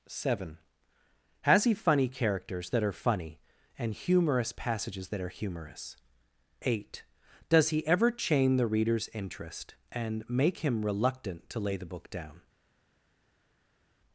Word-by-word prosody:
Seven, 80 0 -3 0.8
Has 205 +1 +7
he 235 - +5
funny 155 -11 +3
characters 100 -8 -3
that 120 -3 +2
are 105 - +1
funny, 90 -8 -2 0.4
and 115 -2 -3
humorous 145 - +2
passages 100 -5 -4
that 105 -1 -5
are 90 - -4
humorous? 90 -5 -8 0.7
Eight, 110 -4 -3 0.5
Does 160 -2 +7
he 155 0 0
ever 180 +10 +5
chain 135 - +3
the 125 -2 +3
reader's 110 +1 +1
interest, 100 -5 -8 0.2
and 110 -2 -4
make 140 +9 +2
him 120 -8 0
reluctant 105 -3 -2
to 115 - -5
lay 100 -2 -2
the 95 -1 -7
book 90 0 -11
down? 85 -3 -10
110 Hz, 130 wpm, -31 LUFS, 95-135 Hz, 0.8 s, Has